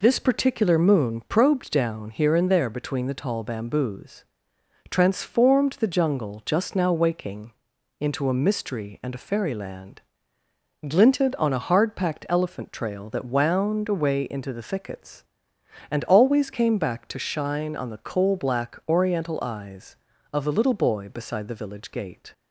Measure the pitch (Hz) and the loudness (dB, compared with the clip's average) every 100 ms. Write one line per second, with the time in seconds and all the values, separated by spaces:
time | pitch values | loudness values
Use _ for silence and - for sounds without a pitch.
0 | 220 - - - 262 - 180 160 175 196 | 4 4 0 2 0 2 2 4 6 4
1 | 123 117 _ 214 277 277 - 151 120 110 | 4 -2 _ 2 4 2 0 0 0 -4
2 | 107 110 151 165 180 185 123 113 - 131 | -10 0 2 2 2 2 2 -4 -4 -4
3 | 127 135 131 113 110 113 117 151 123 98 | -2 -4 -4 -4 -4 -6 -2 -2 -2 -4
4 | - - _ _ _ _ _ _ - - | -14 -20 _ _ _ _ _ _ -6 2
5 | 180 190 - - 247 269 285 - 214 185 | 2 2 -4 2 4 4 2 -2 -2 0
6 | 160 135 107 104 - 156 - 196 180 165 | 0 0 -6 -8 -2 -2 -2 0 0 2
7 | 165 165 101 101 113 _ _ _ _ _ | 0 0 -10 -10 -14 _ _ _ _ _
8 | 147 143 139 127 156 - - 120 101 - | -4 0 0 2 0 0 -4 -6 -8 -10
9 | 127 123 - 208 185 110 95 95 95 - | -10 -10 -4 -2 -2 -4 -6 -10 -14 -20
10 | _ _ _ _ _ _ _ _ 147 160 | _ _ _ _ _ _ _ _ -2 6
11 | 240 262 269 - 151 131 - 180 220 - | 6 6 -2 0 -2 -2 2 2 2 -2
12 | 180 - - 180 180 - 113 - 110 101 | -4 -4 -2 0 0 -6 -12 -6 -6 -6
13 | 107 120 123 135 151 185 208 214 214 190 | -6 -8 -2 2 2 2 0 -2 -2 0
14 | 147 139 139 139 135 117 - 190 - - | 0 0 -2 -4 -6 -8 -6 -8 -6 -12
15 | - - _ _ _ _ _ - - 147 | -12 -20 _ _ _ _ _ -20 -4 -4
16 | - 190 262 285 277 - 233 214 151 117 | 6 6 8 4 0 0 0 2 0 -4
17 | _ 135 - - 143 147 156 156 123 110 | _ -10 -6 -4 -2 -2 -4 -6 -8 -8
18 | - 185 190 185 135 123 117 - - 170 | -4 0 0 0 0 -2 -4 -10 0 2
19 | 185 170 160 160 123 110 101 95 - _ | 2 0 -4 -4 -4 -6 -10 -14 -18 _
20 | _ _ _ 147 139 156 262 220 139 107 | _ _ _ -4 -2 0 0 2 0 0
21 | 101 120 - 110 104 110 101 101 - - | -6 -12 -6 -6 -6 -8 -8 -10 -10 -8
22 | 95 - - _ _ | -8 -12 -20 _ _